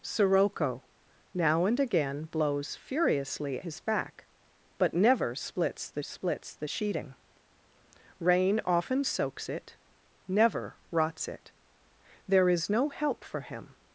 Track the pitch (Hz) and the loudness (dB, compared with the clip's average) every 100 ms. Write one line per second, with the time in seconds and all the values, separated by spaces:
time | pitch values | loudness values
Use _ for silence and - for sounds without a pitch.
0 | - - 196 190 202 - 139 127 _ _ | -8 0 4 4 2 0 -2 -2 _ _
1 | _ _ _ 180 160 165 185 240 262 175 | _ _ _ 0 2 4 2 2 2 2
2 | 139 143 156 160 151 143 143 - - 269 | 0 -4 -4 0 0 0 -4 -12 -6 0
3 | 311 143 139 - 143 131 175 - - 208 | 2 0 -2 -6 -4 -4 -6 -6 -4 -2
4 | - - _ _ _ _ _ _ 175 170 | -4 -12 _ _ _ _ _ _ 0 4
5 | 220 247 127 131 - - 160 - - - | 4 4 0 -4 -8 -2 -2 -2 -8 -8
6 | - - 180 147 - - 147 - 214 170 | -8 -6 -4 -4 -6 -10 -8 -2 -2 -2
7 | 113 131 _ _ _ _ _ _ _ - | -6 -16 _ _ _ _ _ _ _ -20
8 | - _ 170 180 185 214 - 175 - 262 | -20 _ 2 4 4 2 2 0 2 -2
9 | 277 - 139 - - 143 - - _ _ | -2 -2 -4 -4 -8 -8 -10 -20 _ _
10 | _ _ - 196 226 151 107 - _ 165 | _ _ -2 2 2 2 -8 -12 _ 0
11 | 160 - - - - _ _ _ _ _ | 0 -2 -8 -10 -14 _ _ _ _ _
12 | - - - 190 180 175 - 214 285 - | -20 -20 2 4 6 2 2 0 0 0
13 | 302 - - 147 131 117 - - _ | -2 -2 -6 -10 -8 -10 -12 -20 _